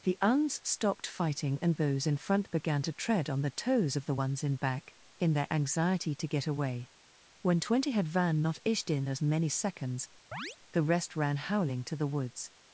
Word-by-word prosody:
The 185 0 +1
Uns 265 +9 +3
stopped 205 -3 +1
fighting, 145 -5 -1
and 170 -1 +3
those 140 -2 +1
in 145 -2 +2
front 195 +6 0
began 155 -3 0
to 160 - -2
tread 190 - 0
on 135 0 -1
the 145 - 0
toes 220 - +1
of 140 -1 -3
the 140 - 0
ones 135 +1 -1
in 140 -1 +1
back, 130 0 -3 0.2
in 170 -3 +3
their 145 +1 0
anxiety 160 +2 +1
to 160 +1 -5
get 145 -2 -1
away. 135 -5 -3 0.5
When 175 -2 +4
twenty 255 - +2
had 205 -8 +1
van 165 -2 +2
not 160 0 0
ished 220 -6 +1
in 135 -3 0
as 135 0 -3
many 155 +1 +2
seconds, 140 - -2 0.6
the 170 - +3
rest 170 +3 +1
ran 145 -2 +1
howling 145 -5 -1
to 160 - -5
the 150 0 0
woods. 140 -4 -4
155 Hz, 200 wpm, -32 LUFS, 140-180 Hz, 0.6 s, When